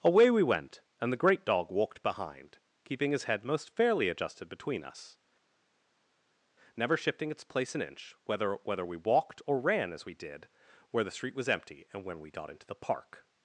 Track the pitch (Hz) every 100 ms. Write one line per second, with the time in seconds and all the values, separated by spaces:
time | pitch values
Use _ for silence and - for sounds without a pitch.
0 | 170 185 247 233 151 87 69 - _ _
1 | 120 127 180 196 - 95 85 92 107 -
2 | - 95 85 69 71 - _ _ - 127
3 | 143 147 - 107 120 151 - - 233 202
4 | 95 82 82 - 90 - - 110 69 -
5 | - - _ _ _ _ _ _ _ _
6 | _ _ _ _ _ _ - - 120 160
7 | - - 156 151 - 135 131 151 80 69
8 | - - - 104 104 98 - 98 87 85
9 | 95 131 - - - 139 143 208 92 80
10 | - 82 78 73 - _ - - _ 117
11 | 98 - 127 123 127 95 - 71 - 101
12 | 95 82 78 82 76 71 - - - -
13 | - - _ _